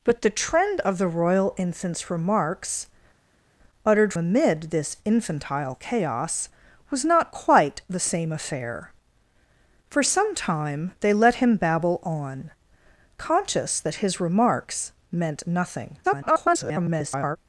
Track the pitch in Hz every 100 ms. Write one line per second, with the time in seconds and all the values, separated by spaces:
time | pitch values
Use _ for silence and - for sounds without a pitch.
0 | - 233 220 - - 320 403 370 - 185
1 | 185 165 170 190 190 - 180 - 180 165
2 | - 170 170 214 156 190 - - - _
3 | _ _ _ _ _ _ _ _ 214 214
4 | 214 175 170 226 311 160 160 160 147 -
5 | - 226 - 151 - 139 135 131 - 233
6 | 160 117 160 - - _ _ _ _ 269
7 | 311 339 - - - 262 143 - - 180
8 | - 175 165 156 - 139 120 80 - _
9 | _ _ _ _ _ _ _ _ _ 285
10 | 269 370 427 370 - 160 151 143 175 -
11 | 208 208 233 - 247 214 170 165 175 175
12 | 175 160 139 135 156 _ _ _ _ _
13 | _ - - 339 392 - 120 - 156 -
14 | 196 - 170 190 240 135 - - - _
15 | _ 170 165 147 - 180 175 143 110 -
16 | 359 139 - 320 339 349 - - 170 160
17 | 147 135 143 156